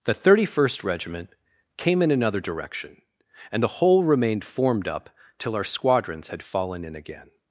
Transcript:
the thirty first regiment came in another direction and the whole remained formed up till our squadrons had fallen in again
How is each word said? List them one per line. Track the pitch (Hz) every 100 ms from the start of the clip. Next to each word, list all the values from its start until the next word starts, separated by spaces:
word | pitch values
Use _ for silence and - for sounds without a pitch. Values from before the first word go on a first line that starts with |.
the | -
thirty | 107 185 208 202
first | - 135 -
regiment | 98 87 85 85 87 _ _ _ _ -
came | 170 180
in | 165
another | 139 113 98
direction | 90 80 73 - - - _ _ _ - -
and | 110
the | 113 -
whole | 180 185
remained | 165 139 113 107
formed | - - 131 113 85
up | 76 - _ - _
till | 123
our | 107
squadrons | 95 - 131 127 98 80 -
had | 87
fallen | - 95 92 90
in | 82
again | 78 73 73 71 _ _